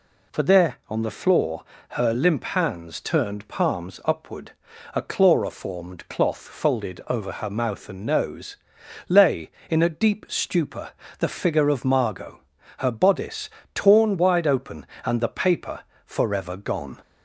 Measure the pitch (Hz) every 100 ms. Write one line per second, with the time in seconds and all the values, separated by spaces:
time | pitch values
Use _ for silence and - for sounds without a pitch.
0 | _ _ _ - 143 190 165 - _ 110
1 | 113 - 185 175 82 80 - - _ -
2 | 120 120 170 156 - 185 165 87 85 -
3 | - 160 107 104 - - 170 95 90 -
4 | - 160 - - 107 _ _ - - -
5 | - - 190 139 101 - 104 90 87 90
6 | - - 139 - - - 156 120 98 87
7 | - 123 95 - 104 107 117 98 - 95
8 | 107 151 82 78 - - _ _ - -
9 | - 185 175 90 78 _ - 160 170 151
10 | 220 208 - - - 180 143 98 82 _
11 | - - 156 - 175 151 147 139 131 131
12 | 117 98 - - _ _ - - 131 113
13 | 185 170 85 - - - _ - 196 214
14 | 220 185 185 175 151 135 - 80 - -
15 | - 120 113 - 185 175 - 73 - _
16 | _ - 117 101 90 95 104 95 71 64
17 | _ _